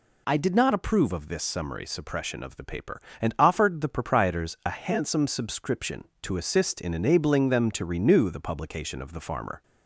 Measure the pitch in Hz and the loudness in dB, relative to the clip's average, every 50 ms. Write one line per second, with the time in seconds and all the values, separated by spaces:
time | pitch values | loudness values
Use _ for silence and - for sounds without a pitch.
0 | _ _ _ _ _ - 143 151 147 185 180 220 254 269 220 190 - - 220 208 | _ _ _ _ _ 0 0 2 2 4 4 4 4 4 2 0 0 2 4 4
1 | 147 92 90 80 73 78 85 78 - - - 87 78 71 64 - - - - - | 4 4 0 -4 -4 -6 -6 -4 -4 -4 -4 -4 -4 -4 -6 -8 -8 -8 -10 -10
2 | 78 - - 82 78 - - 64 65 67 - - 69 - - - - - - - | -8 -6 -8 -6 -6 -6 -8 -8 -10 -10 -12 -14 -12 -10 -10 -10 -10 -10 -14 -14
3 | - - - - 113 113 - - 143 170 185 - 214 202 175 156 147 143 - - | -14 -20 -8 -2 -2 -2 4 6 6 6 6 6 2 2 2 -2 -6 -4 -4 -6
4 | 120 - 135 117 101 92 82 85 82 82 - _ _ 87 - - - - 190 - | -2 2 4 4 4 4 2 0 -4 -4 -8 _ _ -6 -6 -4 -4 -4 -2 -2
5 | 285 - - 156 147 131 - - 120 107 - - - - 123 - - - - - | -2 0 0 0 0 0 -2 -4 -4 -4 -6 -6 -4 -4 -4 -4 -4 -8 -8 -10
6 | - _ _ _ - - 92 87 85 - - 190 190 - - - - 87 85 82 | -12 _ _ _ -6 -4 -4 -2 -2 0 0 2 2 0 -4 -4 -4 -4 -2 0
7 | 90 127 170 175 147 151 147 139 135 131 127 120 117 110 - - 101 85 87 85 | 2 4 4 4 4 4 4 4 4 4 4 4 2 2 0 -2 -4 -2 -2 2
8 | 95 135 202 180 113 90 82 82 - - 82 73 80 - - 80 76 - - 65 | 6 6 6 6 6 2 -2 -6 -6 -6 -6 -6 -6 -8 -8 -8 -8 -6 -8 -8
9 | 65 67 82 82 - - 80 60 55 50 50 - _ _ _ _ _ | -10 -10 -10 -10 -8 -6 -6 -6 -6 -8 -10 -12 _ _ _ _ _